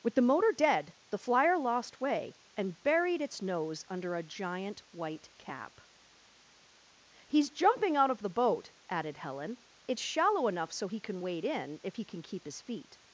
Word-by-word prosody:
With 235 -1 0
the 260 - +6
motor 305 - +6
dead, 310 -6 +3 0.2
the 205 - -1
Flyer 260 - +5
lost 245 -4 -1
way 275 - -1 0.2
and 190 -5 -4
buried 335 +3 +4
its 285 -5 -5
nose 160 -5 -3
under 180 -2 -4
a 170 - -3
giant 185 +4 -6
white 160 -4 -8
cap. - - -12 1.5
"He's 295 -1 +4
jumping 375 - +4
out 270 -1 +6
of 240 -5 -4
the 205 - -3
boat," 235 +5 +1 0.2
added 155 -5 -3
Helen. 145 - -8 0.3
"It's 255 -3 -2
shallow 340 - +3
enough 165 -5 -2
so 205 - -3
he 220 +3 -5
can 205 -4 -7
wade 180 -2 -4
in 150 +1 -3
if 195 +4 -8
he 230 - -5
can 190 -4 -11
keep 185 +1 -10
his 145 -2 -10
feet." 240 - -11
210 Hz, 180 wpm, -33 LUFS, 175-275 Hz, 1.5 s, the